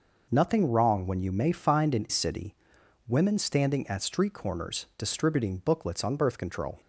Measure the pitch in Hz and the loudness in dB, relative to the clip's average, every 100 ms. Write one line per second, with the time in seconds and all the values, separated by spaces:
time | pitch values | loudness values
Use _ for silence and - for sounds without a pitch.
0 | _ _ _ 123 165 226 156 113 117 104 | _ _ _ 2 4 2 4 4 4 2
1 | 92 92 95 95 147 175 - 147 151 120 | 0 -2 0 0 0 0 2 2 2 0
2 | - - 82 85 92 _ _ _ _ _ | -2 -2 -2 -4 -10 _ _ _ _ _
3 | - 123 196 208 - 143 139 139 - 98 | -2 2 2 0 0 0 2 0 -2 -6
4 | - - 202 - 101 85 82 - - - | -4 0 -2 -2 -6 -6 -6 -10 -12 -10
5 | 107 - 156 147 107 92 - 160 87 82 | -8 0 0 2 -2 -2 -2 -2 -2 -4
6 | 101 143 143 - 90 - 69 - | -4 0 0 0 -8 -6 -8 -8